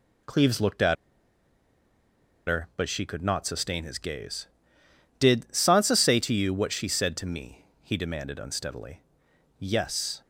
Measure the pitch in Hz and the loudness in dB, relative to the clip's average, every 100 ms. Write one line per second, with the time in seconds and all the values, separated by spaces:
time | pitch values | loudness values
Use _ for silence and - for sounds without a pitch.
0 | _ _ - - 139 117 104 - 92 82 | _ _ -4 4 4 4 0 2 2 2
1 | _ _ _ _ _ _ _ _ _ _ | _ _ _ _ _ _ _ _ _ _
2 | _ _ _ _ - 85 80 - 90 - | _ _ _ _ -2 -2 -2 -4 -4 -4
3 | 95 82 95 95 - 85 - 85 80 65 | -6 -4 -2 -2 -2 -6 -4 -4 -6 -10
4 | 87 69 50 - - _ _ _ _ _ | -8 -8 -10 -12 -14 _ _ _ _ _
5 | _ _ 131 120 - - - 190 202 220 | _ _ 4 4 0 0 4 6 6 4
6 | - 117 - 107 98 95 104 - 101 - | 4 4 2 0 2 0 -2 -2 -4 -2
7 | 95 85 92 82 62 - _ _ - 98 | -2 -2 -6 -8 -10 -20 _ _ -6 -4
8 | 85 80 69 65 58 - 76 62 53 - | -4 -6 -8 -10 -10 -8 -8 -10 -14 -16
9 | _ _ _ _ _ _ 95 110 - - | _ _ _ _ _ _ -2 -2 -2 -6
10 | - - | -6 -8